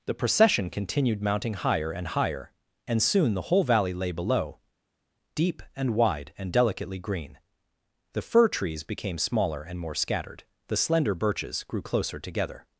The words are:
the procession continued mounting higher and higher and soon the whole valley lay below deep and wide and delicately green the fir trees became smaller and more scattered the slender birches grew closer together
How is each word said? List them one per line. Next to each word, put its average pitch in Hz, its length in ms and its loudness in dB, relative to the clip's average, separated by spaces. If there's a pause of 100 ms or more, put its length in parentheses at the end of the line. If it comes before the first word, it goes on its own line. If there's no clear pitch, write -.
the 120 80 -2
procession 120 560 4
continued 107 540 0
mounting 104 320 0
higher 87 380 0
and 90 160 -4
higher 80 440 -2 (360)
and 113 140 2
soon 151 320 2
the 92 80 0
whole 180 220 2
valley 107 280 4
lay 90 200 -2
below 87 460 -2 (760)
deep 170 280 0 (120)
and 131 200 -2
wide 87 440 0
and 95 140 -4
delicately 98 460 2
green 82 400 -6 (760)
the 110 100 -2
fir 233 260 6
trees 80 360 -4
became 98 340 -6
smaller 82 440 0
and 87 160 -8
more 80 160 -4
scattered - 500 -4 (240)
the 110 80 0
slender 147 380 2
birches 85 500 -2
grew 104 180 -4
closer 98 360 -2
together 82 480 -4 (140)